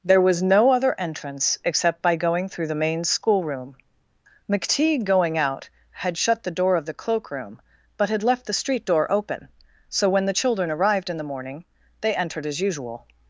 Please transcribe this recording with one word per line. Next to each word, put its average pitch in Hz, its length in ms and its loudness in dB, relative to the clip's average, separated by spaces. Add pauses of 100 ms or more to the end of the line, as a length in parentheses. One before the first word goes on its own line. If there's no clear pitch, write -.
There 190 160 6
was 185 220 4
no 196 300 6
other 254 280 0
entrance 147 640 -4
except 170 400 -2
by 175 140 2
going 170 320 -2
through 165 200 -6
the 156 60 -4
main 160 300 -2
schoolroom. 147 720 -2 (760)
McTeague 277 540 0
going 180 340 2
out 139 300 -2 (240)
had 180 240 -4
shut - 280 0
the 185 80 -2
door 185 260 2
of 147 80 -2
the 156 80 -6
cloakroom, 139 680 -4 (380)
but 202 100 2
had 208 160 -2
left 247 240 0
the 208 80 -4
street 262 320 -2
door 156 260 2
open; 208 360 -2 (420)
so - 180 0
when 190 180 2
the 190 80 0
children 196 360 0
arrived 185 400 0
in 170 80 -4
the 156 80 -6
morning, 135 400 -8 (380)
they 220 120 0
entered 160 300 -4
as 147 160 -4
usual. 147 460 -4 (240)